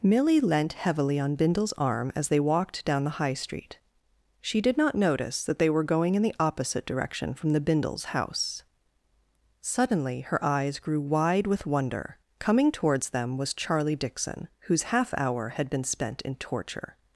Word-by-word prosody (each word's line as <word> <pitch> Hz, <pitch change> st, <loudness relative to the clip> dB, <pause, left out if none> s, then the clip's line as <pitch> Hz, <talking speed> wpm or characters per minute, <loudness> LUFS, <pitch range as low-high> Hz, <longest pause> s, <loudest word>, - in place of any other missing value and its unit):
Millie 275 Hz, +10 st, +6 dB
leant 155 Hz, -, +2 dB
heavily 145 Hz, -5 st, 0 dB
on 140 Hz, +1 st, -1 dB
Bindle's 175 Hz, +8 st, +2 dB
arm 130 Hz, -2 st, -1 dB
as 150 Hz, -1 st, -1 dB
they 150 Hz, -, +4 dB
walked 160 Hz, +5 st, 0 dB
down 140 Hz, -3 st, +1 dB
the 150 Hz, +2 st, -3 dB
High 140 Hz, -4 st, 0 dB
Street. -, -, -8 dB, 0.6 s
She 220 Hz, -, 0 dB
did 250 Hz, +4 st, +3 dB
not 300 Hz, -2 st, +3 dB
notice 140 Hz, -, +1 dB
that 155 Hz, -, -2 dB
they 165 Hz, -2 st, +5 dB
were 155 Hz, +1 st, +2 dB
going 165 Hz, +4 st, +2 dB
in 205 Hz, -, +3 dB
the 225 Hz, -, +1 dB
opposite 150 Hz, -5 st, -1 dB
direction 130 Hz, 0 st, -4 dB
from 155 Hz, +3 st, -1 dB
the 150 Hz, 0 st, +3 dB
Bindles' 155 Hz, 0 st, 0 dB
house. -, -, -2 dB, 1.0 s
Suddenly 205 Hz, -, 0 dB
her -, -, -2 dB
eyes 140 Hz, -1 st, 0 dB
grew 155 Hz, -1 st, -2 dB
wide 155 Hz, +7 st, +2 dB
with 200 Hz, -3 st, -1 dB
wonder; 140 Hz, -5 st, -2 dB, 0.2 s
coming 255 Hz, +8 st, +4 dB
towards 145 Hz, -, 0 dB
them 125 Hz, 0 st, -3 dB
was 140 Hz, +1 st, -1 dB
Charlie 150 Hz, -2 st, 0 dB
Dixon, 140 Hz, +5 st, -5 dB
whose 170 Hz, -3 st, +1 dB
half 245 Hz, +1 st, +1 dB
hour 125 Hz, -5 st, -1 dB
had 140 Hz, +2 st, -4 dB
been 135 Hz, -2 st, -2 dB
spent 130 Hz, -, -3 dB
in 135 Hz, -, -5 dB
torture. 135 Hz, -, -8 dB
150 Hz, 175 wpm, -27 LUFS, 140-185 Hz, 1.0 s, Millie